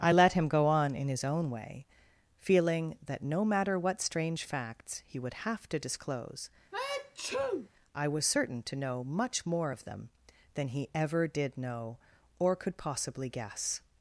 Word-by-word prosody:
I 170 Hz, -, +8 dB
let 180 Hz, +2 st, +10 dB
him 180 Hz, -4 st, +3 dB
go 150 Hz, -1 st, +5 dB
on 150 Hz, -3 st, +5 dB
in 140 Hz, 0 st, -2 dB
his 130 Hz, -1 st, -1 dB
own 150 Hz, +1 st, 0 dB
way 120 Hz, +3 st, -9 dB, 0.5 s
feeling 170 Hz, -3 st, +4 dB
that 135 Hz, -, -6 dB
no 155 Hz, +9 st, 0 dB
matter 195 Hz, -2 st, +3 dB
what 185 Hz, +2 st, 0 dB
strange 165 Hz, -1 st, 0 dB
facts 120 Hz, -6 st, -6 dB
he 135 Hz, -, -9 dB
would 125 Hz, -1 st, -6 dB
have 220 Hz, 0 st, -4 dB
to -, -, -1 dB
disclose, -, -, -5 dB, 1.4 s
I 145 Hz, +1 st, 0 dB
was 150 Hz, 0 st, +2 dB
certain 255 Hz, -, +3 dB
to 105 Hz, -, -5 dB
know 125 Hz, -2 st, -3 dB
much 225 Hz, -, -1 dB
more 170 Hz, -4 st, 0 dB
of 125 Hz, -5 st, -7 dB
them 115 Hz, +3 st, -12 dB, 0.4 s
than 145 Hz, -2 st, -2 dB
he 140 Hz, +2 st, -4 dB
ever 160 Hz, +1 st, +2 dB
did 145 Hz, -4 st, -2 dB
know 120 Hz, -2 st, -6 dB, 0.4 s
or 180 Hz, +1 st, +4 dB
could 190 Hz, +1 st, -5 dB
possibly 135 Hz, -3 st, -3 dB
guess 120 Hz, -4 st, -3 dB
150 Hz, 165 wpm, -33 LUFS, 130-170 Hz, 1.4 s, let